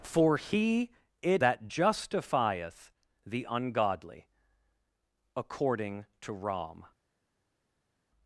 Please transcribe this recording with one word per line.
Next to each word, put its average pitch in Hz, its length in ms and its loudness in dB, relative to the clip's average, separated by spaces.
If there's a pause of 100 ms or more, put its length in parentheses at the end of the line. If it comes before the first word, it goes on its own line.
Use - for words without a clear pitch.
For 160 360 4
He 226 540 0 (300)
it 180 220 2
"that 123 300 2
justifieth 113 1300 0 (340)
the 113 220 -6
ungodly" 110 800 -2 (1080)
according 107 720 -4 (160)
to - 100 -10
Rom. 90 540 -6 (1400)